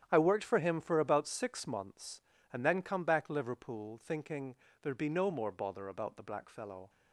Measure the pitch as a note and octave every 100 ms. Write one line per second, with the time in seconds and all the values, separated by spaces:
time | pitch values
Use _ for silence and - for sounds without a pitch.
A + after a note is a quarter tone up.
0 | - E3+ E3 G#3 - A3 E3+ E3 - E3
1 | D3 D3 D3+ - B3+ - - A2 G2 -
2 | - - _ _ _ B2 C3+ F#3 F3+ F#3+
3 | E3 D#3 - D3 A#2+ A#2+ - A2+ G#2+ A#2
4 | - D#3 D#3 D3 C3+ B2 - _ D3+ B2+
5 | D3+ E3 G3 D3+ G#2+ F#2+ G2 F#2+ G2 F#2+
6 | G#2+ - G#2+ G#2 - - G#2 F#2 F#2+ _
7 | _